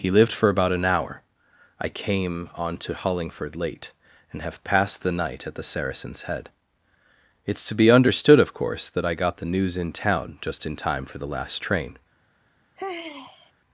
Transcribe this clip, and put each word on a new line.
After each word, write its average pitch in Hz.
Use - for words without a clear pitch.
"He 92
lived 107
for -
about 92
an 90
hour. 92
I -
came 87
on 85
to -
Hollingford 82
late, -
and 85
have 87
passed 98
the 90
night 82
at 78
the -
Saracen's -
Head. 73
It's -
to 110
be 110
understood, 127
of 92
course, -
that 85
I 87
got 85
the -
news 90
in 85
town 87
just -
in 78
time 69
for -
the 67
last 67
train." 69